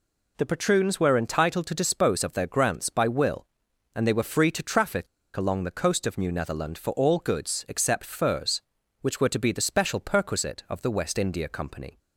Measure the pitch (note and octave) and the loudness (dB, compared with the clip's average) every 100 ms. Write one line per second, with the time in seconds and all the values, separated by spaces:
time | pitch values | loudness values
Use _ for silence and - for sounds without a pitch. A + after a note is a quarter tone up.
0 | _ _ _ - C#3+ E3 - G3 F#3+ F#3 | _ _ _ -6 -2 0 4 4 4 2
1 | D#3 B2+ A#2 - E3 F3+ E3 D#3+ F3+ - | 4 4 2 2 2 0 -4 -4 -2 2
2 | D#3 F2+ F#2 - F2+ C3+ B2+ E2 - - | 2 2 -2 -2 -2 2 2 2 -2 2
3 | A#2 B2 C3+ - _ _ _ _ _ - | 2 2 0 0 _ _ _ _ _ 0
4 | A2+ A2 A2+ - D#3+ - - - G#3 F#2 | 2 2 0 2 2 0 0 0 0 -4
5 | - _ _ - F#2+ F#2+ F2+ - F3+ F3+ | -6 _ _ -2 0 0 -2 0 0 0
6 | - - F#2 F2 E2 D#2 D#2 E2 - - | -2 -2 -2 -2 -4 -4 -6 -4 -4 2
7 | C#3 E3+ - E2+ - - - - - A#2 | 2 2 0 -2 -2 -8 -6 -4 -2 -2
8 | - - D3 D#2+ - - _ _ _ _ | -4 -2 -2 0 -2 -6 _ _ _ _
9 | C3+ - B2+ A#2+ A#2+ G#2+ - - F#3+ G2+ | -6 0 0 2 0 0 0 0 0 -4
10 | - G3+ F#3+ G2 D2 - _ - C3 G2+ | 0 0 0 -4 -4 -8 _ -4 -2 -2
11 | E2 - G2 E2+ D2+ - D2 - C2 _ | -2 0 0 -2 -6 -6 -8 -8 -14 _
12 | _ | _